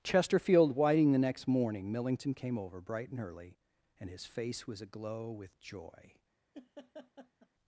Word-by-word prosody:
CHESTERFIELD 180 - +5
WHITING 150 +1 +5
THE 135 - +4
next 130 0 -1
morning 110 -6 -1
Millington 130 +4 -3
came 125 -3 -6
over 95 -3 -11
bright 110 +7 -8
and 130 - -9
early, 90 -3 -13 0.4
and 95 - -12
his 90 +1 -13
face 120 0 -8
was 115 -5 -11
aglow 110 +2 -10
with 100 -5 -15
joy. - - -17
120 Hz, 140 wpm, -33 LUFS, 105-135 Hz, 0.4 s, CHESTERFIELD